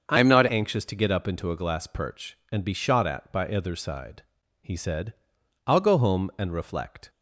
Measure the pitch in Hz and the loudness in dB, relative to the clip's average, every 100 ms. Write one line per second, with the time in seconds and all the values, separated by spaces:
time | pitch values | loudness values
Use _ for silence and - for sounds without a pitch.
0 | - - 127 131 123 117 104 107 - 101 | 2 4 8 8 6 2 -2 -4 -6 -2
1 | 104 92 - 87 90 85 85 82 - - | 2 2 0 -4 -4 -4 -4 -4 -6 -8
2 | 73 - - _ _ 107 95 92 - 123 | -8 -8 -18 _ _ -4 -4 -4 0 2
3 | 90 69 _ 95 90 101 90 85 - 69 | 2 -4 _ -6 -2 -4 -4 -8 -8 -10
4 | 64 - _ _ _ _ - 90 95 78 | -12 -20 _ _ _ _ -10 -6 -4 -4
5 | 110 - _ _ _ _ - 160 208 180 | -6 -12 _ _ _ _ 0 2 4 4
6 | 117 92 95 - 92 85 - 78 57 - | 4 2 -2 -6 -6 -6 -6 -8 -8 -14
7 | - _ | -20 _